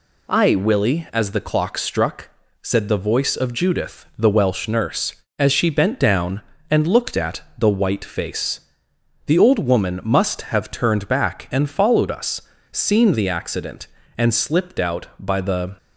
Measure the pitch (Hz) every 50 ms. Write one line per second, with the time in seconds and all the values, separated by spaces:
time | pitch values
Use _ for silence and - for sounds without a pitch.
0 | _ _ _ _ _ - - 220 220 160 110 95 98 110 107 101 101 117 147 170
1 | 160 - - 113 107 98 95 104 - - - 101 90 92 - - - - - 110
2 | 110 139 - - - - _ _ _ _ _ _ - - - 113 104 101 107 95
3 | 95 104 113 131 139 - - - 131 123 120 - 170 185 160 95 78 - - -
4 | - _ _ - 110 110 101 107 101 95 92 - - 107 110 117 98 80 - -
5 | - - - _ _ _ _ - 143 143 - - - 170 143 - 156 202 269 -
6 | 147 113 98 90 87 90 95 107 - _ _ _ _ _ 151 156 151 165 196 247
7 | 240 - - 87 82 82 82 - - - - - 110 107 101 95 98 95 101 98
8 | - - - - 87 80 80 - - - - - _ _ _ _ _ _ _ _
9 | _ _ _ _ _ - 156 175 196 247 269 240 151 120 127 113 98 92 90 87
10 | - 110 120 165 208 - - - - - - 107 - - - - 123 117 107 104
11 | 101 - 127 139 120 90 - - - - - 135 147 139 - - 196 233 247 196
12 | 98 85 78 - - - - - - _ _ _ _ _ - - - - 202 220
13 | 240 214 143 110 101 92 87 85 - - - 92 82 80 55 - - _ _ _
14 | _ _ _ - 117 120 113 - - - 151 180 180 180 - - 90 87 85 85
15 | - - - - 92 95 98 98 92 98 92 90 90 92 98 _ _ _ _